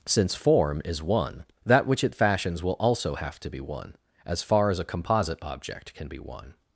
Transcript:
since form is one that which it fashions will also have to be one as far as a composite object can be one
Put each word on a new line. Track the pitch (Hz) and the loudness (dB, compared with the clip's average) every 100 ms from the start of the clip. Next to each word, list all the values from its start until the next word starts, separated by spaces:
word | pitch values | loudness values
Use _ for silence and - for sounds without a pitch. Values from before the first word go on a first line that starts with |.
| - | 0
since | - 92 | 2 2
form | - 147 151 76 73 | 0 4 4 4 -2
is | 90 76 | -4 -6
one | 80 107 67 - - _ | 0 0 0 -8 -18 _
that | 104 127 | 4 4
which | 127 131 | 6 0
it | 123 | 0
fashions | - 104 95 95 85 | 2 2 4 -2 -2
will | 90 | -2
also | - 113 117 - | 2 2 2 -2
have | 71 71 - | -4 -6 -8
to | - | -10
be | 67 | -10
one | 69 71 50 - _ _ | -8 -10 -10 -18 _ _
as | - 87 | -6 -6
far | - 107 104 | 2 4 4
as | 87 | 0
a | |
composite | 85 90 - 110 85 80 | -4 -6 0 0 2 -4
object | 73 67 - - - | -8 -8 -10 -12 -14
can | - 73 | -14 -12
be | 64 | -10
one | - - 65 - _ | -12 -12 -14 -20 _